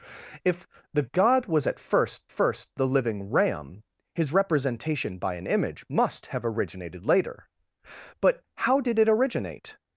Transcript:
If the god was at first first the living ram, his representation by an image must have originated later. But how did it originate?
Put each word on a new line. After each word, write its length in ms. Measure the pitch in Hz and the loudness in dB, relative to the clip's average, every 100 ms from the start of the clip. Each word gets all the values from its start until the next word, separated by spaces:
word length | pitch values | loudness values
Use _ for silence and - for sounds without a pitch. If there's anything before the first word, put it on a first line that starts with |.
| - - - - | -18 -18 -18 -2
If 220 | 185 175 - - _ | -2 -2 -10 -20 _
the 200 | 147 127 | -2 0
god 340 | 175 214 262 | 2 4 4
was 220 | 254 160 127 | 2 0 0
at 120 | - | -4
first 460 | - 190 113 - _ | 0 2 2 -4 _
first 460 | - 156 107 - - | 0 0 0 -10 -2
the 100 | 131 | 2
living 420 | 131 117 104 98 | 2 0 -4 -2
ram, 540 | 139 196 82 69 101 _ _ _ | 0 0 -2 -8 -16 _ _ _
his 180 | - 147 | -4 0
representation 840 | 175 196 156 131 117 160 147 110 90 | 2 2 0 0 -2 -4 -4 -4 -4
by 160 | 98 | -4
an 120 | 90 95 | -4 -2
image 380 | 208 110 73 - | 0 -2 -4 -4
must 380 | 151 220 - - | 0 0 -2 -8
have 180 | 131 117 | -4 -2
originated 600 | 110 95 92 87 87 101 | -2 -4 -4 -10 -6 2
later. 440 | 190 78 - _ _ _ _ - - - - | 2 0 -10 _ _ _ _ -20 -20 -20 0
But 240 | 190 - _ - | 2 2 _ -6
how 240 | - 269 | 0 2
did 180 | 247 220 | 2 4
it 120 | 220 | 4
originate? 680 | 220 254 151 92 76 - - _ | 4 2 0 -4 -8 -14 -18 _